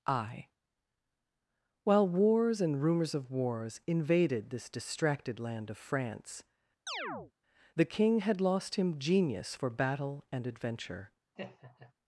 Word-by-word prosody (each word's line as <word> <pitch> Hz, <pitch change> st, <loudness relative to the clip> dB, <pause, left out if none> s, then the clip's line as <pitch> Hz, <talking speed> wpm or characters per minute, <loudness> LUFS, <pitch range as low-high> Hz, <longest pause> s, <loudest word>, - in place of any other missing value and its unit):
I. -, -, -2 dB, 1.4 s
While 205 Hz, -1 st, +6 dB
wars 220 Hz, +4 st, +4 dB
and 150 Hz, -6 st, +1 dB
rumors 165 Hz, 0 st, +2 dB
of 140 Hz, -4 st, -4 dB
wars 115 Hz, -4 st, -3 dB
invaded 165 Hz, -8 st, +2 dB
this 125 Hz, -5 st, -9 dB
distracted 140 Hz, -1 st, -2 dB
land 115 Hz, -2 st, -7 dB
of 110 Hz, -, -10 dB
France, 125 Hz, -6 st, -5 dB, 1.3 s
the 165 Hz, -, +5 dB
King 220 Hz, +6 st, +3 dB
had 215 Hz, -2 st, 0 dB
lost 190 Hz, 0 st, +1 dB
him 180 Hz, -7 st, 0 dB
genius 165 Hz, -, +1 dB
for 130 Hz, -, -3 dB
battle 140 Hz, +4 st, -2 dB
and 125 Hz, -2 st, -5 dB
adventure. 115 Hz, -5 st, -7 dB
145 Hz, 115 wpm, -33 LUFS, 120-180 Hz, 1.4 s, While